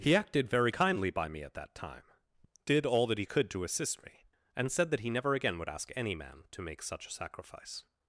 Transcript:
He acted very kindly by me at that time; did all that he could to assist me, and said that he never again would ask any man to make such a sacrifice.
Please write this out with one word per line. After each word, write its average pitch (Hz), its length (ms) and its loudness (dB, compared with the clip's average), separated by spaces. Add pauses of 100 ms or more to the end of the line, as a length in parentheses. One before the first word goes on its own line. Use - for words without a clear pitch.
He 147 140 6
acted 147 340 2
very 120 220 4
kindly 143 400 4
by 82 180 0
me 78 160 -8
at 69 120 -14
that - 200 -12
time; - 280 -10 (600)
did 147 220 2
all 120 220 4
that 110 100 2
he 101 80 -2
could 127 240 2
to 90 160 -2
assist - 360 -4
me, - 220 -20 (320)
and 127 160 -2
said 170 200 0
that 127 100 0
he 117 80 -2
never 127 240 0
again 104 260 0
would 82 80 -4
ask - 260 -8
any 113 220 -2
man 69 360 -14
to 98 100 -10
make 78 200 -8
such - 240 -8
a - 60 -14
sacrifice. - 720 -12 (240)